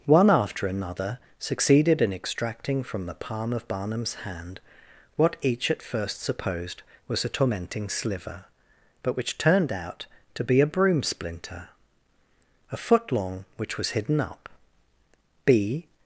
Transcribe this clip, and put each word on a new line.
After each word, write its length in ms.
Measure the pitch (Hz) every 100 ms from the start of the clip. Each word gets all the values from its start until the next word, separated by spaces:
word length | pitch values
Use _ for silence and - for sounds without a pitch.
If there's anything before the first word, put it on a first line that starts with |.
One 240 | - 156 208
after 380 | 156 101 - 95
another 520 | 95 92 90 95 123 _ _
succeeded 640 | - 139 - 143 151 151
in 100 | 110
extracting 720 | 95 - - 117 110 - 135
from 220 | 123 101
the 80 | 87
palm 400 | 82 - 110 113
of 140 | 120 -
Barnum's 480 | 98 101 113 117
hand 440 | - 107 87 85 95 _ - - - _
what 200 | - 160 -
each 280 | 135 120 -
at 120 | -
first 400 | - 113 101 -
supposed 580 | - - - 87 87 - _ _ -
was 180 | 110
a 40 | 117
tormenting 600 | - 135 101 95 110 101
'sliver,' 560 | - 113 92 - 85 - _ _ _ _ _
but 140 | 131 127
which 200 | - -
turned 360 | 156 190 160
out 340 | 95 85 - - - _
to 80 | -
be 180 | 117 131
a 60 | 147
'broom 360 | 185 190 165
splinter' 680 | - - 85 85 - 90 90 _ _ _ _ _ _ _ _ _ _
a 60 | -
foot 340 | - 233 226
long 340 | 117 92 92 - -
which 200 | 110 -
was 140 | -
hidden 300 | 113 107 151
up 280 | 95 - - - _ _ _ _ _ _ _ _
B. 420 | - 120 101 147 - _